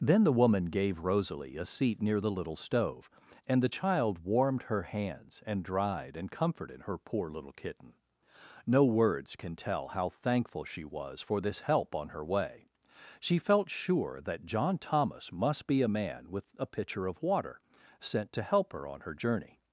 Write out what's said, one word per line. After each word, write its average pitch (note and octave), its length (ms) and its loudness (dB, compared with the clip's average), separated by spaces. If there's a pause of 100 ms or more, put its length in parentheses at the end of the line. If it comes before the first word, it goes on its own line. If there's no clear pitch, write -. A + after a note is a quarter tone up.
Then F3+ 200 6
the D#3+ 100 6
woman A2+ 320 6
gave F#2 380 0
Rosalie F2 540 0
a E2+ 80 -4
seat - 360 0
near G#2+ 180 2
the G#2 120 0
little E2 240 -4
stove, - 520 -2 (380)
and C3 160 4
the B2+ 80 2
child B2+ 560 0
warmed B2 400 2
her G2+ 200 -2
hands G2 640 -6
and G2+ 200 -2
dried F#2 500 -2
and F2 160 -8
comforted C#2 520 -4
her F2+ 140 -4
poor F#2 320 -4
little D2+ 220 -10
kitten. - 440 -12 (680)
No C3 200 6
words A2 500 2
can E2+ 220 -8
tell D#2 320 -4
how F2+ 200 -2
thankful A#2+ 540 -2
she D#2 220 -10
was C#2+ 360 -8
for G2+ 200 -2
this G2+ 200 -4
help C3 360 0
on D2+ 140 -6
her D#2 140 -8
way. F#2 420 -2 (520)
She F3 200 0
felt G3+ 300 4
sure D#2 520 -2
that E2 240 -6
John A#2 340 0
Thomas - 540 0
must B2 340 0
be C3+ 140 4
a A#2 80 4
man E2 420 -2
with G2 140 -4 (120)
a C3+ 100 -4
pitcher F#2+ 400 -4
of F2+ 140 -4
water, D#3 380 -2 (400)
sent - 340 -2
to A2 100 -2
help - 280 2
her C#2+ 160 -8
on C#2+ 140 -10
her E2 140 -8
journey. A#2 440 -2 (140)